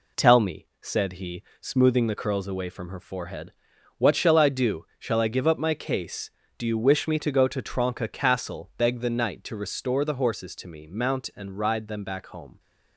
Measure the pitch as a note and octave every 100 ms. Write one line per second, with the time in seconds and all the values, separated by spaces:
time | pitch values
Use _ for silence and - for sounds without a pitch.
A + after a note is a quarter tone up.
0 | _ - B2+ B2 G2+ D#2+ _ _ - A2
1 | G2 F2+ F2+ F2 _ _ - C3 B2+ B2
2 | A2+ G#2 A2 G2+ F#2+ F#2+ F#2 - F2+ F#2
3 | - F#2+ F2 D#2+ E2+ _ _ _ _ _
4 | C3 D3+ F3 D#3+ D3 C3 A#2+ E2 - _
5 | - A2+ A2+ A#2+ C#3 D#3 D#3 D#3 - A2+
6 | E2+ - - _ _ _ A#2 A2 B2 D3
7 | - D#3 D3+ C3+ C3 C3 - - B2 B2
8 | A2+ - C3+ B2+ - E2 E2 - A#2+ B2
9 | A#2+ A#2 A2+ D#2+ - G#2+ G#2 - C3 C3
10 | D3 C3 B2 A2 - - F2+ D#2+ D#2 G2
11 | B2 C3 - - G2 F#2+ G#2+ A2+ G#2+ G#2
12 | F#2+ F#2+ - F2 C#2+ - _ _ _